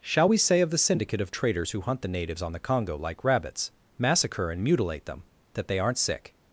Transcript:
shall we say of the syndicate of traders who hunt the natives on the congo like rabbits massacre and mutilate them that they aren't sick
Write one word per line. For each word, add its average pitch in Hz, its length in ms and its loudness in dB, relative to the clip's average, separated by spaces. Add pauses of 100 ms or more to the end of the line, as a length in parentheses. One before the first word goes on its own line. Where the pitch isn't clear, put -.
shall 160 240 4
we 214 120 6
say 180 240 4
of 165 100 2
the 160 80 0
syndicate 107 420 0
of 98 100 -2
traders 90 420 0
who 104 80 -4
hunt 127 200 -4
the 95 80 -6
natives 85 320 -4
on 85 120 -4
the 85 60 -8
congo 107 380 -2
like 82 280 -6
rabbits - 480 0 (260)
massacre 120 500 0
and 87 140 -4
mutilate 107 420 0
them 69 200 -10 (300)
that - 120 -4
they 95 120 -2
aren't 113 200 0
sick - 360 -4 (180)